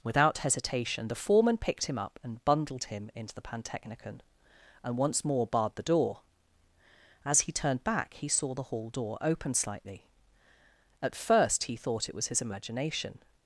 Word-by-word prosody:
Without 140 +7 +4
hesitation 120 -4 0
the 120 - -5
foreman 225 - +5
picked - - -2
him 145 -6 -4
up - - -7
and 120 -1 -11
bundled 145 -3 +2
him 105 0 -10
into 115 -2 -11
the - - -12
pantechnicon 115 -1 -10 0.6
and 120 0 -4
once 140 +3 +2
more 135 -5 +1
barred 110 0 0
the - - -9
door. 165 -1 +2 1.0
As 145 -1 +7
he - - -7
turned 135 -6 -1
back 225 0 -1
he 145 - -8
saw 145 -2 +2
the 135 +1 -6
hall 115 -3 -7
door 115 -2 -5
open 155 -3 -1
slightly. 100 -4 -2 1.0
At - - -3
first - - +4
he 120 - -6
thought 115 -1 -3
it - - -12
was 110 - -1
his 120 - +2
imagination. 120 +7 -5
125 Hz, 170 wpm, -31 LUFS, 115-145 Hz, 1.0 s, As